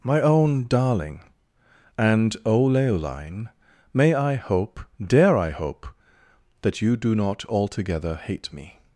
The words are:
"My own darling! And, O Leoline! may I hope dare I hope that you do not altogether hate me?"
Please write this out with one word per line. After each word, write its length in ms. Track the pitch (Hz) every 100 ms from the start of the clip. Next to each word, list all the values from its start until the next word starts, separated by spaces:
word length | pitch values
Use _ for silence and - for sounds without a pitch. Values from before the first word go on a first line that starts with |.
"My 180 | 123 151
own 460 | 143 156 151 139 120
darling! 540 | 123 127 110 76 73 - _ _ _ _ _ _ -
And, 400 | 110 110 110 - 113
O 160 | 113
Leoline! 840 | 135 131 135 92 76 67 76 95 113 _ _ _ _
may 220 | 131 151
I 220 | 139 143 135
hope 440 | - 92 104 - - _
dare 320 | 98 131 196 131
I 140 | 80
hope 380 | 76 76 - - - _ _ _ _ _ _
that 200 | 101 -
you 160 | 110 120
do 180 | 117
not 300 | 107 101 98 -
altogether 680 | 107 101 - 95 82 82
hate 380 | 80 - 98 -
me?" 260 | 73 73 _ _